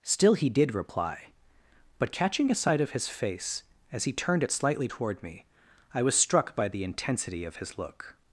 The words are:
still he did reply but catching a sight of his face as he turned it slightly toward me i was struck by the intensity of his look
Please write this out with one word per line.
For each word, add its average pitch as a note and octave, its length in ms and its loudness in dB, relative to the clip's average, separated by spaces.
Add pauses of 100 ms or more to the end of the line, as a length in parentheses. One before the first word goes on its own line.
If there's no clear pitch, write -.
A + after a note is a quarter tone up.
still - 300 6
he D#3 160 2
did C3+ 240 4
reply E2+ 540 -4 (720)
but - 120 0
catching C4 380 0
a B3+ 60 4
sight D3+ 260 2
of C#3+ 100 0
his - 160 -4
face - 560 -6 (280)
as A#2+ 140 -4
he C3+ 80 -2
turned F3 300 2
it - 80 0
slightly C#3 360 0
toward A2 380 -4
me E2 240 -14 (480)
i B2+ 80 2
was C3 120 4
struck - 400 4
by G#2 140 0
the G2 160 -4
intensity F#2 600 -4
of E2+ 120 -10
his - 220 -10
look - 380 -10 (160)